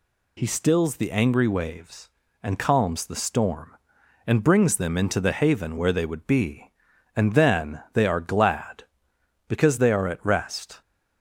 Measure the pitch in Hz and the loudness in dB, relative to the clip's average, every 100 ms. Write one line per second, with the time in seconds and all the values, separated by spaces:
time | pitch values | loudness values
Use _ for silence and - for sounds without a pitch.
0 | _ _ _ - 117 - 151 165 165 - | _ _ _ -8 -6 -2 0 2 0 -2
1 | 95 98 123 123 120 95 82 82 85 - | -4 0 2 2 0 -2 -4 -10 -18 -20
2 | - _ _ _ 110 95 - 139 95 85 | -20 _ _ _ -6 -4 0 2 0 -4
3 | - - - 123 104 78 78 _ _ _ | -8 -8 -4 -2 -2 -4 -14 _ _ _
4 | _ _ - 117 107 196 185 - 85 85 | _ _ -2 2 4 4 4 0 -2 0
5 | 95 104 92 - 147 123 80 80 90 85 | 0 0 -2 0 0 0 -4 -2 0 0
6 | 82 80 - 135 85 73 - _ _ _ | -4 -6 -2 0 0 -6 -20 _ _ _
7 | _ - 107 127 151 87 76 78 - 117 | _ 0 2 4 4 2 -4 -12 -6 0
8 | 101 85 82 95 107 76 - - _ _ | 0 0 -2 2 2 0 -10 -18 _ _
9 | _ _ _ _ _ 113 156 123 123 104 | _ _ _ _ _ 0 0 4 2 2
10 | 92 85 101 95 - - - - _ _ | -2 -4 0 0 -2 -14 -16 -20 _ _
11 | _ _ | _ _